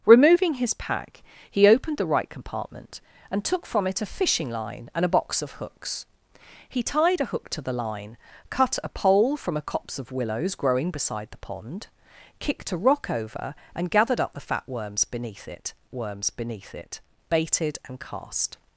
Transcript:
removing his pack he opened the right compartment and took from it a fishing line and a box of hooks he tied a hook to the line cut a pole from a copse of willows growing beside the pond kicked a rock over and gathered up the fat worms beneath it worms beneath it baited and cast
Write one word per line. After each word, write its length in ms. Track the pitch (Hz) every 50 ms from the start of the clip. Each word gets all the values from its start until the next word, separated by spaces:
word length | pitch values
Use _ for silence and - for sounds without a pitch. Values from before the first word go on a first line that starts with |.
| _
removing 500 | 202 226 247 269 320 349 349 370 339 285
his 180 | 247 247 220 -
pack 480 | - - - 127 87 64 - - - - - - - - -
he 180 | - 196 202
opened 300 | 202 220 262 - - 302
the 100 | - 185
right 220 | 156 151 127 - _
compartment 720 | - 127 - - - 110 104 - - 113 110 - - - _ _ _ - - -
and 140 | - 208 202
took 240 | - 370 349 -
from 180 | - - 226 185
it 160 | 185 190 -
a 60 | 214
fishing 420 | - - - 370 - - - 160 123
line 400 | 117 113 110 110 110 110 117 - _
and 100 | 165 180
a 60 | 175
box 300 | 175 - - - - -
of 120 | 147 135 -
hooks 540 | - 117 - _ _ - - - - - _ _ _ _ _ _ - - - - - -
he 140 | _ - 254
tied 400 | 226 - - 302 311 349 370 -
a 40 | 269
hook 240 | - - - _ -
to 120 | - -
the 120 | 135 - 123
line 440 | 120 117 110 107 104 101 107 117 - - - - - - -
cut 300 | - - 262 - - - -
a 60 | -
pole 480 | _ - - 190 190 202 220 269 294
from 180 | 285 - - 151
a 60 | 151
copse 380 | - - - - - - - -
of 120 | 123 -
willows 440 | 131 131 120 110 107 117 151 196 -
growing 340 | - - 135 127 127 147 180
beside 400 | 170 139 - - 117 107 107 -
the 60 | -
pond 500 | - - - 98 90 90 113 156 208 - - _ _ _ - - - - - _ _
kicked 320 | - - - - - -
a 60 | 190
rock 320 | 165 185 254 294 - - -
over 440 | 151 117 110 110 - - - 131 143 - - - -
and 160 | - 180 170
gathered 280 | - 208 220 220 254 180
up 140 | 139 - -
the 60 | 151
fat 240 | - - 135 90 -
worms 400 | - 127 117 107 104 101 104 -
beneath 420 | _ - 120 120 113 98 - -
it 260 | - - - _ - - _ _ _
worms 400 | - 127 113 104 101 101 98 -
beneath 420 | _ - 113 120 117 98 - - -
it 260 | 85 80 _ - - _ _ _ _ _ _
baited 500 | 170 160 160 - - - 170 151 151 - - -
and 120 | 131 127
cast 580 | - - - 92 90 107 - - - - - _ _ _ _